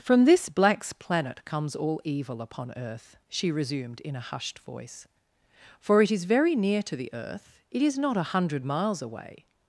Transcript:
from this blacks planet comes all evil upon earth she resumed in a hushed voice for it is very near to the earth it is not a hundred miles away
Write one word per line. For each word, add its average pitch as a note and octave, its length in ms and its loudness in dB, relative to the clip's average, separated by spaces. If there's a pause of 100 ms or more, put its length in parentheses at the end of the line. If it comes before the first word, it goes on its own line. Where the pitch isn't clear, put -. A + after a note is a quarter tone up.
from B3 240 6
this F4 240 6
blacks G3 440 2
planet - 520 -4
comes D3+ 300 -4
all D#3 280 -2
evil C3+ 380 -6
upon B2 340 -10
earth A#2 420 -10 (120)
she - 220 -2
resumed C3+ 500 -4
in C#3+ 140 -8
a B2+ 40 -8
hushed - 380 -10
voice - 500 -14 (720)
for G#3 220 6
it G#3 80 6
is G3+ 140 0
very C4+ 320 2
near G#3 260 2
to - 140 -6
the B2 180 -8
earth - 460 -10 (100)
it B3 140 0
is C#4 160 2
not C#4 180 0
a F3 60 2 (100)
hundred D3+ 320 0
miles D#3+ 380 -2
away - 420 -12 (240)